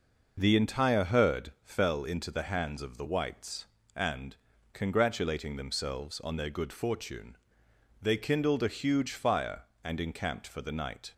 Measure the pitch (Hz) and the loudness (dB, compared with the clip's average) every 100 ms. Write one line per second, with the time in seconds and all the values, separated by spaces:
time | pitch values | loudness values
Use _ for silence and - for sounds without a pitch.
0 | _ _ _ - 101 107 107 - 131 113 | _ _ _ 2 6 6 6 2 4 4
1 | 90 120 98 64 69 - - - 92 76 | 4 6 6 4 -6 -18 -6 2 2 2
2 | 69 87 - 78 80 92 78 73 69 62 | -2 -4 -2 -6 -2 -2 -2 -6 -10 -8
3 | 71 90 67 - - - - _ _ - | -2 -2 -2 -6 -12 -12 -12 _ _ -4
4 | 90 65 67 - _ _ _ - 101 104 | -4 -4 -10 -14 _ _ _ -4 0 4
5 | 117 - 85 78 78 69 67 - 73 65 | 2 2 -2 0 -4 -8 -6 -4 -4 -6
6 | 73 - 80 80 76 73 73 - 117 107 | -8 -8 -6 -4 -4 -4 -6 -2 -2 -2
7 | - 62 55 - _ _ _ _ _ _ | -6 -12 -12 -20 _ _ _ _ _ _
8 | 104 113 - 147 147 143 113 - 139 139 | 0 0 2 2 4 2 0 0 2 2
9 | 131 - 123 92 60 50 - _ 82 82 | 0 0 2 2 0 -8 -16 _ -6 -2
10 | 82 - 90 65 - 76 71 78 67 50 | -4 -2 -4 -4 -10 -10 -6 -4 -6 -8
11 | - | -16